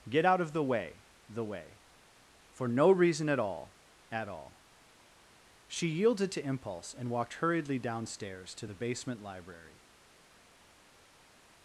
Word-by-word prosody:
(Get 160 +4 +4
out 185 0 +7
of 160 -3 -3
the 160 -2 +1
way, 130 -3 -2 0.3
the 115 +1 -5
way... 105 -2 -11 0.7
For 130 - -4
no 135 +10 +7
reason 170 -4 +5
at 140 -3 +3
all, - - -4 0.3
at 110 -2 -4
all...) - - -14 1.1
She 170 - -1
yielded 195 +3 +3
to 145 - -4
impulse 130 -10 -6
and 125 -1 -7
walked 120 0 -2
hurriedly 165 -5 +1
downstairs 110 -6 -7
to 115 - -9
the 105 -3 -9
basement 120 0 -5
library. 90 -5 -15
125 Hz, 135 wpm, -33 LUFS, 110-160 Hz, 1.1 s, out